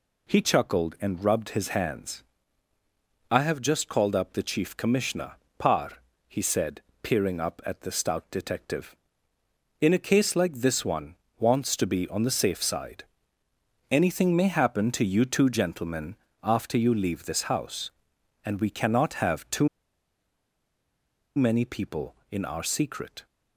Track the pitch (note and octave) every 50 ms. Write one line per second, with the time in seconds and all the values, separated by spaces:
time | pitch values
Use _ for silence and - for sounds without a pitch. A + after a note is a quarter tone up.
0 | _ _ _ _ _ - - G3+ - - - C#3+ A#2 - - F2+ E2+ E2 - _
1 | G2+ G2+ F#2 E2+ G2 G#2 G#2+ A2+ G#2+ - - A2 F#2 - - G#2 F2+ D#2 C2+ A1+
2 | - - - - _ _ _ _ _ _ _ _ _ _ _ _ _ _ _ _
3 | _ _ _ _ _ _ A2+ B2+ C#3+ D#3+ D#3+ C#3 B2 C3+ D#3 - - _ - A#2+
4 | G#2 G#2 G2+ F#2+ F#2 _ - G2+ F#2+ - - G#2+ F#2 - - - - A2+ B2 C3+
5 | - - - E2+ C2+ - - _ _ _ _ _ - C#3+ A2+ D#2+ C#2+ - - -
6 | _ _ _ _ _ _ - - - - - F#2+ E2 D2+ D2 - _ _ _ _
7 | - - C3 G#2+ G2 G2 F2+ E2+ D#2+ E2 - - - - F2+ _ - F#2+ - -
8 | - - E2 E2 _ _ - F#2+ - - F2+ - _ - E2+ C#2 - - - _
9 | _ _ _ _ _ _ _ _ _ _ _ _ _ _ _ _ D#3 D#3 F3+ F3
10 | - - G3+ G3+ G#3 - - F3 F3+ F3+ D3 A#2 A2+ C3 - - - F#2+ E2 D#2
11 | D2 D2+ E2+ _ _ _ _ _ A2+ A#2 B2 C#3 C3 - - - A2+ F#2 F#2+ F#2
12 | F2+ - - G#2 A2+ B2+ - - - G2 E2 - - - F2+ D2 C2+ A#1+ - -
13 | - _ _ _ _ _ _ _ _ _ _ _ _ _ _ _ _ _ B2+ C#3+
14 | F3 F#3 - - F#3+ F3+ E3+ E3+ F#3 G3 F3 D#3+ C3 A#2 - G#2 G#2 A#2+ - -
15 | B2 F#2+ F#2 G#2+ B2 C3 - - C#3 C3 A2+ A2+ G2+ F2 F2 - F2 E2+ E2+ D#2+
16 | D2+ E2 G2+ _ _ _ _ _ - G#2 A2+ A2+ - - - A#2+ A2+ A#2+ A#2+ G#2+
17 | F#2+ F2+ E2 - - - D#2 - - - C3 F2+ A#1 - - - - - _ _
18 | _ _ _ _ _ _ _ _ _ G#2+ G#2 F#2 A2 G2+ _ - - A2 A2+ A#2+
19 | D3+ D#3+ - - A2 F2+ D#2+ D2+ - _ - - D3 D3+ _ _ _ _ _ _
20 | _ _ _ _ _ _ _ _ _ _ _ _ _ _ _ _ _ _ _ _
21 | _ _ _ _ _ _ _ D3 B2+ A#2 A2+ A#2 A#2+ - - - F#2+ - - D#2
22 | C2+ - _ _ _ _ G#2 G2+ F#2 B1+ D2 E2 - - - - D3+ C3+ - -
23 | - - _ - - _ _ _ _ _ _